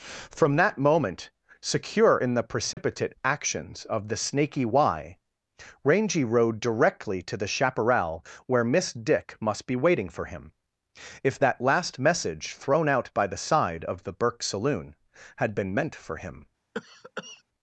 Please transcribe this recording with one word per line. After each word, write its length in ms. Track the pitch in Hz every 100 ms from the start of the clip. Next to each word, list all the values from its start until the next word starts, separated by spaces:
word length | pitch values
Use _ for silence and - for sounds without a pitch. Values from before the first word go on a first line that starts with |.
| - - -
From 240 | - 151
that 240 | 143 202 -
moment, 500 | 143 160 107 82 - _ _ -
secure 560 | - 147 - - 220
in 200 | 120 123
the 80 | 120
precipitate 760 | 113 120 - - 117 - 151 -
actions 600 | 131 147 - 85 73 - -
of 200 | 110 104
the 80 |
Snaky 480 | 110 - 139 147 147
Y, 540 | 120 131 135 80 73 - _ _ _ _ - _
Rangy 400 | 131 185 220 170
rode 380 | 123 117 117 110
directly 600 | 120 113 170 - - 95
to 120 | -
the 140 | 104 101
chaparral 760 | - 131 - 113 120 87 82 - - -
where 160 | 123
Miss 300 | 117 160 180
Dick 420 | 120 113 127 - -
must 260 | 110 101 -
be 80 |
waiting 340 | 127 160 165 92
for 140 | -
him, 300 | 85 78 67 _ _ _ _ - - -
if 160 | 139 -
that 200 | 131 -
last 400 | 123 156 170 -
message 540 | 139 170 104 80 -
thrown 340 | - - 151 151
out 240 | 131 -
by 140 | - 101
the 80 |
side 480 | 101 - 151 104 82
of 200 | - 87
the 100 | -
Burke 280 | 87 120 -
saloon 540 | - 101 127 113 69 - _ - -
had 180 | - 120
been 200 | 104 98
meant 240 | 104 156 -
for 180 | -
him. 320 | 78 92 67 71 _ _ - - - - - - - _ _